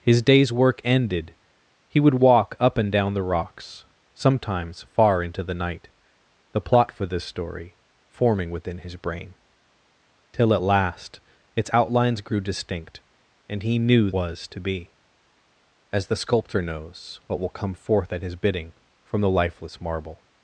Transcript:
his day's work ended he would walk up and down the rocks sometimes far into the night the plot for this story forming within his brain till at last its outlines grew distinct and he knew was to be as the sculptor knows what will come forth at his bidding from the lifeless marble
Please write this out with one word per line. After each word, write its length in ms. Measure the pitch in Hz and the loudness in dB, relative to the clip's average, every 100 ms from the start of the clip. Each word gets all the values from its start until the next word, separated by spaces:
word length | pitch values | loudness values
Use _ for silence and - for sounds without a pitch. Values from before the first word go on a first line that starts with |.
his 220 | - 120 | 4 4
day's 280 | 113 135 131 | 6 4 4
work 300 | 120 131 - | 4 2 2
ended 520 | 120 131 117 90 82 _ _ _ _ _ _ | 0 0 0 -4 -6 _ _ _ _ _ _
he 120 | 147 | 4
would 160 | 147 | 4
walk 400 | 131 131 120 101 - | 6 6 6 2 0
up 200 | 127 - | 0 2
and 120 | 104 | 0
down 220 | 101 98 | 0 0
the 80 | 101 | -2
rocks 640 | 92 85 85 - - - _ _ _ | -2 -2 -4 -12 -20 -20 _ _ _
sometimes 640 | - 135 135 - 92 85 85 | -2 0 0 -2 -6 -6 -12
far 400 | - - 110 90 | -6 2 4 2
into 220 | 87 87 | -2 -6
the 100 | 87 | -6
night 360 | 87 87 85 - _ _ _ _ _ _ | -4 -4 -6 -14 _ _ _ _ _ _
the 80 | 104 | -8
plot 300 | - 120 120 | 2 2 2
for 140 | - | -4
this 180 | 95 90 | -6 -6
story 540 | - - 85 82 87 _ _ _ _ | -8 -10 -10 -10 -14 _ _ _ _
forming 420 | - 120 101 85 | 0 0 2 -2
within 300 | 85 92 87 | -6 -8 -10
his 160 | 90 | -12
brain 400 | 90 87 82 92 - _ _ _ _ _ _ _ _ _ | -10 -8 -8 -12 -20 _ _ _ _ _ _ _ _ _
till 220 | - 117 | 0 2
at 60 | 98 | 2
last 580 | 92 101 92 - - - _ _ _ | 2 2 0 -6 -20 -20 _ _ _
its 140 | - - | -6 0
outlines 480 | 120 113 120 123 110 | 0 2 2 0 -2
grew 180 | - 104 | -4 -4
distinct 640 | 98 92 - 87 80 - _ _ _ _ - | -4 -8 -8 -10 -10 -20 _ _ _ _ -10
and 120 | 104 | -6
he 160 | 107 120 | -2 0
knew 320 | 117 120 101 | 4 4 4
was 340 | 92 87 85 - | 0 -4 -8 -12
to 120 | 101 | -8
be 320 | 95 95 87 _ _ _ _ _ _ _ _ _ _ | -6 -6 -8 _ _ _ _ _ _ _ _ _ _
as 140 | 101 98 | -4 -2
the 100 | 107 | -6
sculptor 460 | - 117 - 101 | 0 0 0 -4
knows 580 | 87 80 80 - - - _ | -4 -8 -12 -18 -20 -20 _
what 120 | 85 | -6
will 140 | 90 | -6
come 220 | - 98 | -6 -8
forth 400 | 92 - 104 87 | -8 0 0 0
at 80 | 87 | -8
his 140 | 90 87 | -8 -2
bidding 360 | 104 90 80 _ _ _ | -2 -2 -10 _ _ _
from 180 | _ 104 | _ 0
the 100 | 101 | 2
lifeless 480 | 92 85 - 82 - | 2 0 -4 -16 -10
marble 460 | 85 82 78 80 _ _ | -6 -6 -8 -18 _ _